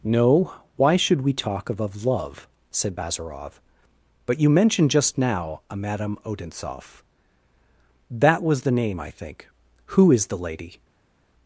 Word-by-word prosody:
"No, 120 +10 +3 0.2
why 145 +6 +5
should 180 -5 +2
we 140 +1 +1
talk 105 -7 -5
of - - -5
of 105 +2 -6
love?" 130 -4 -4 0.2
said - - -2
Bazarov. 80 -4 -8 0.7
"But 120 - -1
you 150 -1 +4
mentioned 175 -1 +4
just 150 -1 +3
now 90 -12 -3
a 105 - -12
Madame 105 +1 -6
Odintsov... 100 -7 -11 1.1
That 145 +7 +3
was 155 -6 0
the 135 - -1
name, 110 -8 -1
I - - -10
think - - -16 0.5
who 190 -3 +8
is 110 -5 +3
the 100 - -7
lady?" 85 -2 -11
120 Hz, 145 wpm, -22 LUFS, 100-145 Hz, 1.1 s, who